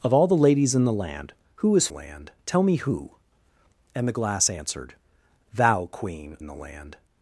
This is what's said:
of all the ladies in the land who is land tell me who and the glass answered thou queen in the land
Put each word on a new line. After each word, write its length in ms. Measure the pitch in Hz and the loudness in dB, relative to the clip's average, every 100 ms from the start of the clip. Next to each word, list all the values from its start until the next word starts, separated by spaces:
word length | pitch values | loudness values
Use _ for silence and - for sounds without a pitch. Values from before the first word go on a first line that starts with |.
of 100 | 120 | 4
all 140 | 135 180 | 4 6
the 80 | |
ladies 380 | 175 147 143 139 | 6 6 6 4
in 120 | 127 | 4
the 80 | 123 | 2
land 400 | 107 87 73 69 _ _ | 0 -4 -8 -12 _ _
who 200 | - 214 | -2 2
is 120 | 202 - | 2 2
land 420 | 73 71 76 73 _ | -6 -14 -16 -18 _
tell 180 | - 180 | -2 0
me 140 | 190 156 | 2 0
who 400 | 135 87 - _ _ _ _ _ _ _ _ | -2 -4 -8 _ _ _ _ _ _ _ _
and 140 | 127 123 | -4 -4
the 60 | |
glass 360 | 120 107 101 - | -2 -2 0 -2
answered 460 | 85 76 71 64 - _ _ _ _ _ | -2 -8 -10 -14 -20 _ _ _ _ _
thou 340 | - 117 101 90 | 2 2 2 -4
queen 500 | - 98 80 76 78 | -8 -10 -10 -14 -16
in 100 | 76 | -16
the 80 | |
land 420 | 71 71 71 73 - _ _ | -14 -14 -14 -16 -20 _ _